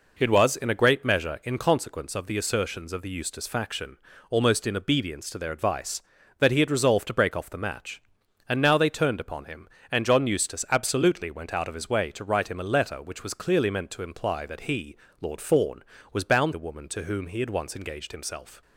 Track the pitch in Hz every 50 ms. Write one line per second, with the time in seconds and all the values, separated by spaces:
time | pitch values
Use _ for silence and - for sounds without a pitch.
0 | _ _ _ - 123 120 107 98 107 131 - - - 117 110 - 120 123 139 135
1 | - 123 104 87 82 80 76 - _ 120 - - - 170 165 135 - - - -
2 | 76 - - 104 90 95 107 104 - - - 110 95 - - - 85 82 92 90
3 | 87 98 92 85 80 - - - - - - 120 107 - - - - 65 65 _
4 | _ - - - _ _ 117 117 120 120 110 - - 117 98 92 90 - 143 143
5 | 104 85 76 69 - - - 98 85 82 78 76 - 104 82 65 62 - - -
6 | _ _ _ _ _ _ _ _ 139 127 127 143 156 151 147 127 131 131 113 101
7 | - - 127 - 107 92 - 87 - - - 87 104 101 69 60 _ - - -
8 | _ _ _ _ _ _ _ _ _ - 127 131 139 147 151 151 156 156 - -
9 | 160 143 113 95 - - 85 71 69 - 80 76 80 _ _ _ - - 123 120
10 | 113 117 123 131 139 120 101 92 - - - - - - 127 131 - - - 127
11 | 151 180 180 - - 82 71 - 82 - - 87 85 95 80 82 80 - 120 110
12 | 95 76 - - 104 98 104 104 95 - 92 90 90 101 123 143 127 - - 65
13 | 73 90 - - - 101 - - - 175 185 170 120 101 98 98 87 - - -
14 | 92 85 82 - - 104 85 73 73 73 - - - - 147 113 78 73 - _
15 | - _ _ _ - 78 76 - - - 165 143 104 69 62 62 - _ - -
16 | - - - 104 92 - 127 123 143 160 147 82 80 82 76 76 73 73 - 107
17 | - 82 104 98 90 85 92 113 127 120 101 87 76 67 - 98 95 - 76 76
18 | 73 - - 78 73 - 80 73 67 - - - _ _ _